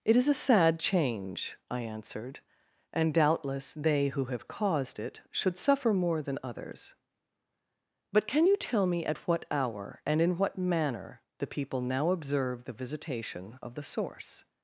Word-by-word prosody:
"It 225 - +5
is 250 +3 +5
a 290 - +6
sad 175 - +5
change," 120 - 0
I 125 0 -3
answered, 110 +3 -8 0.5
"and 160 -1 +1
doubtless 150 -3 +2
they 150 -2 +2
who 135 -1 -2
have 125 -1 -6
caused 155 - -1
it - - -7
should 185 -2 0
suffer 270 0 +3
more 175 -4 +1
than 140 -2 -4
others. 120 -3 -9 1.2
But 210 +1 +4
can 305 +9 +4
you 395 +2 +7
tell 215 - +1
me 175 -2 0
at 155 - -4
what 170 -1 +1
hour 115 -8 -3
and 155 +2 +3
in 175 +1 +3
what 195 0 0
manner 160 - -1 0.2
the - - -2
people 135 -2 -4
now 130 +6 +1
observe 140 -8 -1
the - - -8
visitation 125 - -6
of 120 -1 -10
the 150 - -7
Source?" 140 - -5
150 Hz, 165 wpm, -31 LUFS, 130-180 Hz, 1.2 s, you